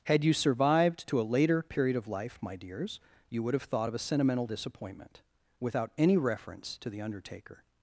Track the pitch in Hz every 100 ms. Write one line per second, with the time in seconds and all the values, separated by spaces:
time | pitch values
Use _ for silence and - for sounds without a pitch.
0 | - 151 151 151 151 123 139 160 175 170
1 | - 131 110 123 156 165 - - 131 123
2 | 110 98 113 - 98 92 92 95 202 -
3 | _ _ _ 117 117 131 - 117 113 117
4 | - 147 135 123 120 107 135 - 101 -
5 | - _ _ _ _ _ 123 123 113 -
6 | 160 190 127 104 - 95 - - 120 104
7 | 107 101 - 95 - 95 _ _